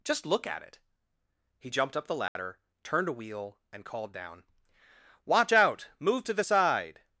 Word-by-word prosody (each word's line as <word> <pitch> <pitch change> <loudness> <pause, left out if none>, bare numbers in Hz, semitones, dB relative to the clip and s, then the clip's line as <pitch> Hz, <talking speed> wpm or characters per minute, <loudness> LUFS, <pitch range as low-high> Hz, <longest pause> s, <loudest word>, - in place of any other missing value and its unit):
Just 300 0 -2
look - - 0
at - - -6
it!" - - -22 0.8
He 130 - -14
jumped 135 +1 -1
up 150 0 -4
the - - -4
ladder, 90 0 -6 0.2
turned 170 +4 -1
a - - -1
wheel, 105 -4 -11
and 100 0 -16
called 110 -3 -10
down, 90 -1 -13 0.8
"Watch 235 0 +4
out, 225 - +6
move 260 -11 +1
to 225 - -4
the 210 0 +1
side!" 185 - +2
140 Hz, 175 wpm, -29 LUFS, -, 0.8 s, out